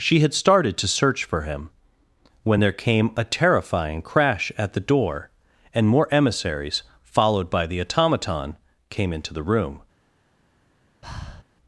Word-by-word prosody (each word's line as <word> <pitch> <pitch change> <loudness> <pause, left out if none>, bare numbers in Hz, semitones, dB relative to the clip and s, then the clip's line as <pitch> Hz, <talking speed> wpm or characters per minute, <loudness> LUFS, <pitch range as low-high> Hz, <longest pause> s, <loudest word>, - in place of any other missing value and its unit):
She 165 -1 +4
had 155 -2 +3
started 190 +5 +4
to 100 - -1
search 135 +8 +2
for 85 -3 -4
him, 75 +1 -9 0.7
when 110 -2 +2
there 100 -2 +3
came 110 +2 +1
a 115 - +1
terrifying 100 - 0
crash 80 - +1
at - - -4
the 100 - -3
door 100 - -1 0.4
and 110 -2 +3
more 150 +7 +4
emissaries, 100 - 0 0.2
followed 95 - +1
by 85 - 0
the 90 +2 -5
Automaton, 90 - -1 0.3
came 95 -4 -4
into 80 +1 -8
the 80 - -7
room. 100 -8 -2
100 Hz, 140 wpm, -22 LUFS, 80-135 Hz, 0.7 s, She